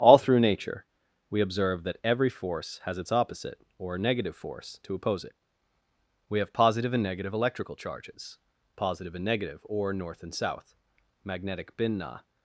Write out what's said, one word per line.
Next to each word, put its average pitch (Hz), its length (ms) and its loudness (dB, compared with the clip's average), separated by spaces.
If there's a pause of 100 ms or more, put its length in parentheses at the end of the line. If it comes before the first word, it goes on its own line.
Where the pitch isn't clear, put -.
All 123 160 12
through 127 220 4
nature - 460 0 (440)
we 104 120 0
observe 92 420 0
that 90 200 -6
every 120 280 2
force - 540 -8
has 92 120 -4
its 90 140 -8
opposite 113 480 -4 (180)
or 90 220 -6
negative 110 360 -2
force - 460 -14
to - 140 -6
oppose 95 280 -2
it. - 100 -16 (920)
We 104 120 -2
have 101 140 -4
positive 117 380 2
and 120 120 0
negative 95 300 -4
electrical 113 420 -4
charges, - 640 -14 (360)
positive 90 380 -4
and 90 100 -8
negative, 98 400 -2
or 101 300 -4
north 87 300 -8
and 85 100 -12
south, - 400 -6 (500)
magnetic 92 540 -8
binna. 95 460 -4 (220)